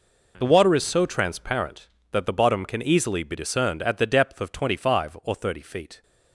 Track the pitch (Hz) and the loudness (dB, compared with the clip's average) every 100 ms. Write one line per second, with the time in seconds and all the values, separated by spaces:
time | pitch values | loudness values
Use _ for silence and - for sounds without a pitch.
0 | _ _ _ - 127 170 196 151 - 170 | _ _ _ -4 4 6 6 4 0 -2
1 | 180 - 92 - - 127 85 - - _ | -2 0 -2 -4 -6 -4 -4 -8 -20 _
2 | _ 104 95 95 117 104 92 117 127 170 | _ -4 -2 2 2 2 -4 -6 0 0
3 | 127 92 76 82 78 127 123 80 90 110 | 2 -4 -4 -8 -4 -2 -2 -2 -4 -2
4 | 110 131 135 - 117 - 135 131 131 113 | 2 2 0 -4 -10 -4 -4 -2 0 0
5 | 78 82 - 101 - 78 - 95 - - | -2 -8 -8 -4 -6 -8 -10 -14 -14 -20
6 | _ _ _ | _ _ _